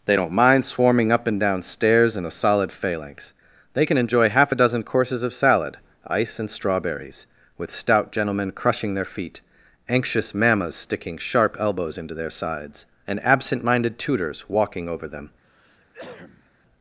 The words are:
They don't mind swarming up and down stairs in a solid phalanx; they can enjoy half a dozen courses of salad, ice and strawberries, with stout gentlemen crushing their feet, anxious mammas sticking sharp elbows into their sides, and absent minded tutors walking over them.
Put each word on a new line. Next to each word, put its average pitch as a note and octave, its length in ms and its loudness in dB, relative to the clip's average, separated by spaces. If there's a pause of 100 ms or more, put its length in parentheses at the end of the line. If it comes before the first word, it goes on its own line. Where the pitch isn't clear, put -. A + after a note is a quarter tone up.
They G2+ 100 4
don't F2+ 180 0
mind B2+ 320 6
swarming B2 480 4
up A#2 140 0
and G#2+ 140 0
down G2 220 2
stairs A2+ 540 2
in F#2 80 -4
a E2 60 -6
solid G#2 420 2
phalanx; D#2+ 600 -6 (400)
they D3 120 2
can D3+ 140 2
enjoy A#2 300 4
half C3 260 4
a - 20 2
dozen A#2+ 280 2
courses B2+ 400 0
of A#2+ 100 -4
salad, G2 460 2 (280)
ice G#2+ 320 -2
and A2 120 -6
strawberries, E2 760 -4 (300)
with E2+ 140 -8
stout G#2+ 420 0
gentlemen G2+ 380 -2
crushing A2+ 420 -2
their F#2+ 140 -4
feet, - 340 -10 (480)
anxious B2 460 0
mammas G2+ 420 2
sticking F#2+ 400 -6
sharp A2 420 0
elbows F2+ 380 -4
into D#2+ 180 -10
their D#2+ 140 -6
sides, D2+ 560 -8 (220)
and G2+ 180 -6
absent B2+ 400 0
minded A#2 340 0
tutors F2+ 520 -4
walking G2 360 -2
over D#2+ 220 -8
them. D2 220 -12 (1500)